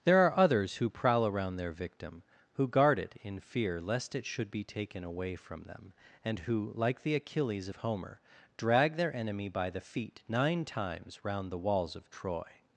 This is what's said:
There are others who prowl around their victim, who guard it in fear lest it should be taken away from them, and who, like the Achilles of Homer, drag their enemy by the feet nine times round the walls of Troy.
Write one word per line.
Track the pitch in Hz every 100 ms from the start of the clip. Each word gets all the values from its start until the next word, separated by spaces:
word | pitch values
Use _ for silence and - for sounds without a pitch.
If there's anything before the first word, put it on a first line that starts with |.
There | - 185
are | 180 165
others | 185 113 98 -
who | 117
prowl | - 127 120 110
around | 101 95
their | 92 90
victim, | 80 90 _ 80 82 _ _ _
who | - 135
guard | 135 147 113
it | 82 -
in | 104 98
fear | - 127 104 85
lest | 87 123 -
it | 135
should | - - 104
be | 107
taken | 104 107 104 95
away | 87 87 92
from | 87 - 80
them, | 76 87 95 _ - -
and | 113 107
who, | 98 113 107
like | 110 113 131
the | 151
Achilles | 147 - 160 131 101 95
of | -
Homer, | 113 104 - 101 _ - _ -
drag | 113 123 156 160
their | 170
enemy | 131 110 101 101
by | 95 92
the | 90
feet | - - 107 - -
nine | 113 147 170
times | 156 120 95 85 92 -
round | 104 101 95
the | 90
walls | 98 98 82 82
of | -
Troy. | - 98 85 - - _